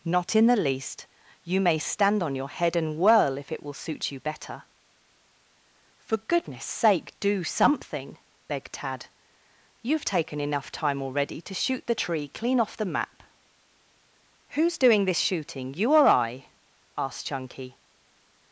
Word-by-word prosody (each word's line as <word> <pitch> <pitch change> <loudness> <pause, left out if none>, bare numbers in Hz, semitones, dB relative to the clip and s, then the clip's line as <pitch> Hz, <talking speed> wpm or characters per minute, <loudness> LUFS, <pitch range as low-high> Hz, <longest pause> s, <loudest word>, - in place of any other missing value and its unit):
"Not 180 +4 0
in 220 +1 +7
the 245 - +6
least. 135 - -2 0.4
You 185 +3 0
may 175 -4 +4
stand 200 +5 +2
on 150 -5 -2
your 135 +1 -5
head 170 +3 0
and 155 -2 -1
whirl 190 -7 +5
if 140 +3 -10
it 160 - -5
will 145 -1 -9
suit 155 - -4
you 135 - -9
better." 155 +3 -7 1.4
"For 220 - -2
goodness' 340 +11 -2
sake, 210 -7 +2
do 200 -2 +1
something," 285 - 0 0.3
begged - - -6
Tad. - - -6 0.8
"You've 300 +5 -1
taken 160 -6 -1
enough 145 -1 -3
time 140 -3 -1
already 140 +4 -3
to 195 - -10
shoot 260 +7 -1
the 235 -1 0
tree 155 -5 -2
clean 240 - +1
off 220 - -5
the 215 - -2
map." - - -4 1.3
"Who's 335 +3 +2
doing 225 -6 +6
this 185 -3 +1
shooting, 135 -6 -2
you 220 - +1
or 310 -1 +8
I?" 120 +3 +2 0.5
asked 135 - -4
Chunky. 130 -1 -7
170 Hz, 150 wpm, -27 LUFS, 140-220 Hz, 1.4 s, or